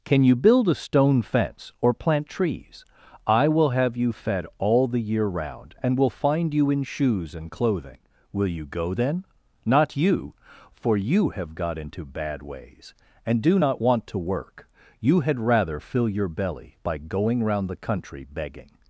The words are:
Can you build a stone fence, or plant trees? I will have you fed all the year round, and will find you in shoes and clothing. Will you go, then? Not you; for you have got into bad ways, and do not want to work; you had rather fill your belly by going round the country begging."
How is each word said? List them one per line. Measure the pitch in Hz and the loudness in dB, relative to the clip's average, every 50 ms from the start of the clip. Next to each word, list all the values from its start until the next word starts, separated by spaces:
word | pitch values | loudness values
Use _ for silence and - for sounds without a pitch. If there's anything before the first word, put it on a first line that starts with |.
| _ | _
Can | - 143 139 135 | 2 4 6 6
you | 127 127 | 6 6
build | 123 139 214 240 254 233 | 6 6 6 6 6 4
a | 190 143 | 2 0
stone | - - - - 143 135 139 139 123 | -2 -4 0 2 4 4 4 4 2
fence, | 107 - - 123 98 64 - - - - _ _ | 0 0 0 0 0 0 -4 -14 -20 -20 _ _
or | - 120 120 | 0 0 0
plant | _ - 165 156 147 147 | _ -2 0 0 0 -2
trees? | - - - 185 165 104 - - - - - - _ _ _ - - - - _ | -6 -4 -4 -2 -2 -2 -6 -10 -18 -20 -20 -20 _ _ _ -20 -20 -20 -8 _
I | - 110 117 135 | 2 2 4 4
will | 156 156 160 156 139 | 4 4 2 2 2
have | 123 127 127 123 117 | 2 2 0 0 0
you | 120 123 120 | 0 -2 -2
fed | 113 - - 120 101 90 82 - _ | -2 -4 -4 -2 -2 -2 -4 -8 _
all | _ 98 104 113 123 131 | _ 0 2 4 4 2
the | 123 120 120 | 2 0 -2
year | 110 104 110 110 107 | -2 0 0 0 0
round, | 101 87 85 78 73 - 113 110 - - - - | 0 -2 -4 -4 -6 -8 -12 -16 -20 -12 -4 -2
and | 127 127 | 0 2
will | 127 135 123 | 2 2 0
find | - - - 143 151 165 170 160 143 | 0 0 0 0 0 0 -2 -2 0
you | 147 143 139 | 0 2 2
in | 143 143 135 | 0 -2 -2
shoes | - - - 143 131 110 95 85 76 82 | -6 -2 0 0 2 2 0 -4 -6 -10
and | 82 80 82 | -10 -12 -12
clothing. | - - 123 117 104 87 67 67 - _ _ _ _ _ _ _ - | -4 -2 0 0 0 -2 -4 -10 -18 _ _ _ _ _ _ _ -2
Will | 98 101 | 0 0
you | 92 85 80 78 | 0 -2 -4 -8
go, | 71 - 85 82 87 92 | -6 -4 -4 -2 -2 0
then? | 110 120 135 160 180 190 _ _ _ _ _ _ _ _ | 0 0 0 -2 -4 -6 _ _ _ _ _ _ _ _
Not | 110 127 147 156 - - | 2 4 4 2 2 0
you; | 139 156 196 180 - 71 76 - _ _ - - - - - _ | 0 0 0 0 0 -4 -10 -16 _ _ -20 -20 -20 -20 -20 _
for | _ - 120 107 | _ -2 0 0
you | 104 98 113 165 208 196 - | 0 0 0 0 2 2 0
have | - 98 87 78 80 | -2 -6 -8 -8 -6
got | 87 87 85 82 | -6 -4 -4 -4
into | 80 78 73 - 92 78 | -6 -8 -10 -10 -10 -12
bad | 67 67 82 76 76 73 69 | -10 -8 -6 -6 -6 -6 -8
ways, | 73 71 71 65 62 69 - - - - _ _ _ _ _ _ _ | -10 -12 -12 -14 -14 -18 -20 -20 -20 -20 _ _ _ _ _ _ _
and | 113 117 117 110 | -2 -2 2 2
do | 156 196 | 2 2
not | 196 156 139 131 - | 4 2 0 0 0
want | 113 123 123 117 - - | 2 2 2 0 -2 -4
to | - 98 | -6 -6
work; | 85 85 98 82 - - _ - - _ _ _ - - _ _ | -2 -2 -4 -4 -4 -10 _ -20 -20 _ _ _ -20 -20 _ _
you | - 123 175 180 | 2 2 2 4
had | 127 156 147 123 | 2 0 -2 0
rather | 110 120 120 113 95 80 76 76 | 2 2 2 2 2 0 -4 -8
fill | - - - 123 120 113 | -8 -2 0 0 0 0
your | 98 104 101 90 | 0 -2 -2 -2
belly | 80 101 98 90 78 62 60 - _ _ _ | -2 -4 -4 -4 -6 -8 -12 -18 _ _ _
by | 87 82 | -6 -6
going | 76 76 82 - 95 104 113 120 123 | -4 -6 -6 -4 -2 0 0 0 0
round | 113 107 104 101 98 90 | 0 0 0 -2 -2 -4
the | 92 | -6
country | _ - - 110 87 - - - 69 65 | _ -4 -4 -4 -4 -4 -10 -14 -14 -14
begging." | 67 71 80 78 71 71 71 - - _ _ _ | -10 -8 -8 -8 -8 -10 -16 -18 -20 _ _ _